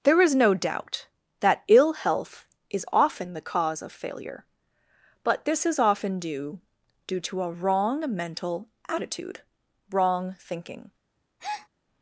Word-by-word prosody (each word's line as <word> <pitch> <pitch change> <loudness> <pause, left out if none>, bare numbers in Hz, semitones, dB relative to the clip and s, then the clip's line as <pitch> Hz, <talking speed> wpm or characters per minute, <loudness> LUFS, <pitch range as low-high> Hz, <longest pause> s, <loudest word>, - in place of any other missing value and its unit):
There 310 +5 +7
is 345 -6 +6
no 235 -7 +6
doubt - - -4 0.3
that - - +4
ill 410 -7 +9
health 310 - -3 0.2
is - - -4
often 185 -12 +2
the 155 - -10
cause 160 -3 -1
of - - -11
failure, - - -10 0.8
but - - 0
this 310 +1 +1
is 330 -2 0
often 205 -5 +2
due 150 0 -7 0.5
due 185 -1 -3
to 185 +2 -4
a 175 - -4
wrong 200 - 0
mental 170 +4 -5 0.2
attitude, 330 - -5 0.5
wrong 185 -1 0
thinking. 175 -1 -11
190 Hz, 130 wpm, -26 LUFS, 175-290 Hz, 0.8 s, ill